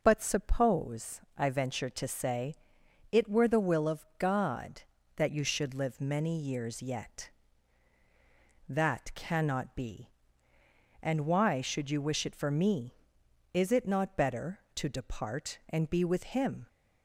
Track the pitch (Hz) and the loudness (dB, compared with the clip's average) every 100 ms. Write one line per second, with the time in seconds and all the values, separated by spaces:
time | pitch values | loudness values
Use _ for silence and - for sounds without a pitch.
0 | - 214 - 202 - - 233 165 120 117 | 6 4 2 -2 2 4 6 4 -2 -10
1 | - - - - 143 131 131 - 127 - | -12 -16 -18 -2 0 2 -2 -2 -6 -4
2 | 135 - 131 123 127 - _ _ _ _ | -6 -2 -2 -2 -4 -8 _ _ _ _
3 | - 214 220 208 233 220 185 160 156 156 | 2 2 4 2 4 4 4 2 2 -2
4 | - _ 185 202 180 120 - - - _ | -8 _ 0 2 0 -2 -8 -16 -20 _
5 | _ - 151 151 139 - 143 131 135 - | _ -2 0 0 -2 -2 -4 -2 -4 -4
6 | 139 147 160 165 139 127 117 113 127 120 | -2 0 -2 -2 -2 -4 -4 -6 -6 -6
7 | - - - _ _ _ _ _ _ _ | -8 -16 -18 _ _ _ _ _ _ _
8 | _ _ _ _ _ _ - 139 156 123 | _ _ _ _ _ _ -6 0 0 0
9 | - - - 160 156 131 - - 120 92 | -8 -12 -4 0 0 0 -4 -8 -8 -10
10 | 123 _ _ _ _ _ _ _ _ - | -18 _ _ _ _ _ _ _ _ -6
11 | 160 156 147 175 220 135 127 - 139 147 | -2 0 2 4 4 2 -2 -4 -2 -2
12 | 143 147 151 - 147 143 196 175 117 - | 0 -2 -4 -2 0 2 2 2 -4 -16
13 | _ _ _ _ _ 180 185 247 190 196 | _ _ _ _ _ 0 2 2 2 0
14 | 190 - 135 120 139 196 _ - 147 131 | 0 0 0 0 -8 -10 _ -6 -6 -6
15 | - - 110 135 - - - 160 160 175 | -8 -8 -6 -6 -8 -14 -6 -2 0 2
16 | 175 180 - 254 262 127 120 _ _ _ | 2 0 -2 -2 -2 -4 -14 _ _ _